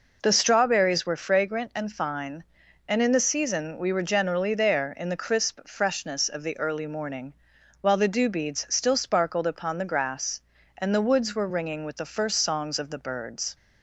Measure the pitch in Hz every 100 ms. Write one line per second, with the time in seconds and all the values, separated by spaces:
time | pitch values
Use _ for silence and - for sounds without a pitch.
0 | _ _ 214 202 - 226 247 220 185 180
1 | - 160 - 190 196 220 240 - 214 -
2 | 151 143 139 151 - _ _ _ - 214
3 | 240 254 - 294 294 180 156 160 185 190
4 | 175 202 185 175 196 214 220 151 139 -
5 | 175 - - 226 - - - - 196 -
6 | 165 143 - 151 156 - 156 156 151 156
7 | 147 131 135 _ _ _ _ _ 196 196
8 | 208 214 247 185 151 147 - - 247 262
9 | - 190 170 175 165 160 170 165 185 156
10 | 131 135 - - _ _ _ - 190 208
11 | 214 269 220 214 196 180 165 156 151 147
12 | 156 - 214 - - 156 151 151 147 151
13 | 135 127 117 120 - - _ _